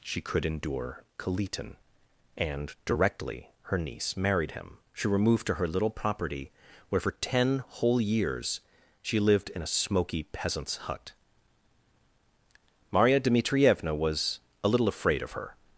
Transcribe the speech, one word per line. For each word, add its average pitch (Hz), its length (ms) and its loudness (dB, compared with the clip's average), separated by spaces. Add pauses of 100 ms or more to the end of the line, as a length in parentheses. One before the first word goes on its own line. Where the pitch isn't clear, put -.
She - 200 -6
could 78 240 0
endure 71 580 -4 (140)
Kalitin, 98 580 -4 (600)
and 73 380 -4 (120)
directly 76 640 -2 (120)
her - 140 -2
niece 67 400 -6
married 95 340 0
him, - 280 -14 (140)
she - 140 -4
removed 107 400 4
to 92 80 -2
her 87 120 -2
little 92 220 0
property, 78 640 -4 (380)
where 95 100 0
for 92 140 0
ten 131 560 0
whole 120 340 2
years 98 600 -2 (400)
she - 180 0
lived 104 320 4
in 92 100 -6
a 80 60 -6
smoky 90 560 -2
peasants' - 540 -6
hut. - 360 -10 (1800)
Marya 123 280 6
Dmitrievna 120 760 4
was 78 440 -2 (240)
a 104 60 4
little 117 180 4
afraid 82 340 0
of - 120 -8
her. - 220 -10 (220)